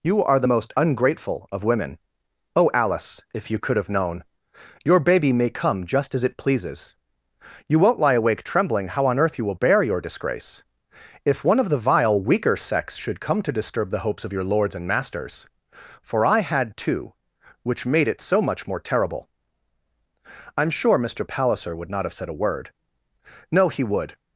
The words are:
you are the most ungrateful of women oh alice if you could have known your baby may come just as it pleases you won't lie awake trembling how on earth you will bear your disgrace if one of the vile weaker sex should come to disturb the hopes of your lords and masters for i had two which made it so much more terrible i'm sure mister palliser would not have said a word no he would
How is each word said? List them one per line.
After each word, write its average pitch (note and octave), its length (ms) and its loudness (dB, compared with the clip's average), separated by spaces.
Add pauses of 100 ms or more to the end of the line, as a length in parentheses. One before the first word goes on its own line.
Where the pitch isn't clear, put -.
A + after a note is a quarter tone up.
you G3 200 2
are C3+ 160 4
the B2+ 80 2
most B2 320 0
ungrateful C3 720 0
of G2+ 140 -6
women F#2+ 320 0 (580)
oh E3+ 200 4
alice G#2+ 580 -2
if G#2+ 160 -10
you A2 100 0
could - 180 -2
have G2+ 120 -2
known F2+ 360 -2 (600)
your E3+ 140 6
baby D3+ 340 4
may A#2+ 160 2
come G2+ 380 -2
just - 260 -2
as A#2+ 100 0
it B2 140 -2
pleases F2+ 600 -4 (680)
you D#3 120 4
won't G#3+ 200 4
lie C#3+ 140 4
awake A2+ 300 2
trembling A2 460 0
how C#3 180 0
on B2+ 120 2
earth D#3+ 200 0
you A#2 60 -2
will G2+ 100 -2
bear F3 280 2
your F#2+ 200 -2
disgrace - 600 -8 (600)
if C#3 180 0
one G3+ 160 4
of G3+ 120 0
the C#3 80 2
vile A2+ 420 4
weaker A#2+ 360 2
sex - 400 -4
should - 280 -8
come G3+ 160 -2
to B2+ 160 -4
disturb G#2+ 320 -4
the G2 160 -4
hopes G#2 180 -4
of G2 100 -8
your F#2+ 120 -4
lords G2+ 300 0
and F2 120 -8
masters F#2+ 600 -6 (560)
for A2+ 240 0
i G#3 140 4
had C3+ 360 -4
two E2+ 380 -4 (480)
which B2 240 -4
made C#3+ 200 2
it - 140 -4
so G#3 220 0
much G#2+ 240 -4
more F#2 140 -4
terrible F#2 460 -2 (1300)
i'm D#3 100 0
sure F3 300 2
mister A2+ 260 -4
palliser A2+ 500 -2
would E2 140 -10
not G2 160 -4
have F2 80 -4
said E2 160 -10
a D#2+ 140 -6
word E2+ 280 -4 (800)
no F#3 180 4
he C3+ 140 -4
would G2 320 -2 (220)